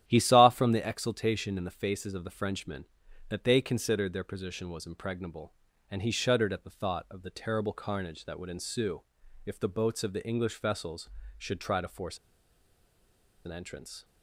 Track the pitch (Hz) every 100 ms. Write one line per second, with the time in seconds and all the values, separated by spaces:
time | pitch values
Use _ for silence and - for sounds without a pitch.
0 | _ 120 - 123 120 - 123 113 - -
1 | 120 107 113 110 104 95 87 - 101 101
2 | 104 95 87 - 98 98 - 69 - _
3 | - - - 107 - 131 - 117 - 104
4 | 98 92 - 98 92 - 90 82 85 85
5 | 98 92 90 80 76 _ _ _ _ 101
6 | 113 107 - 123 104 95 - - 101 85
7 | - 92 90 - - 110 104 - - 101
8 | 90 78 - 78 90 90 - - 107 78
9 | _ _ - - 104 - 107 95 113 -
10 | 107 95 113 117 117 - 107 101 85 80
11 | - - - - - 92 - 92 87 -
12 | 95 - _ _ _ _ _ _ _ _
13 | _ _ _ _ - 85 92 76 - -
14 | - _